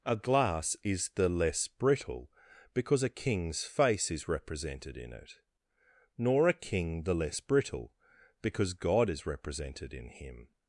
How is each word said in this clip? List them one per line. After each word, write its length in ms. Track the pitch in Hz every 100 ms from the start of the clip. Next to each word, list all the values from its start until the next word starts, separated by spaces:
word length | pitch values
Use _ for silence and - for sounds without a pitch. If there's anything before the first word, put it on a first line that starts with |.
A 100 | 120
glass 600 | 113 127 135 120 80 - -
is 260 | 104 92 -
the 120 | - 92
less 400 | 87 82 - -
brittle, 640 | _ 131 139 - 62 64 _ - - -
because 280 | - - 139
a 80 | 131
king's 540 | - 139 101 82 78
face 460 | - - 135 104 -
is 180 | 80 -
represented 680 | 80 - 78 80 67 69 62
in 160 | 60
it; 280 | 60 - - _ _ _ _ _ _ _ -
nor 320 | 120 135 170
a 60 |
king 480 | - - 95 82 82
the 100 | 85
less 260 | 85 78 -
brittle, 540 | - 139 - 65 57 _ _ _ - _
because 340 | 110 - 95
God 360 | 90 85 107 110
is 160 | 76 -
represented 680 | 71 - 71 69 67 76
in 160 | 65 60
him. 420 | - 67 60 60 _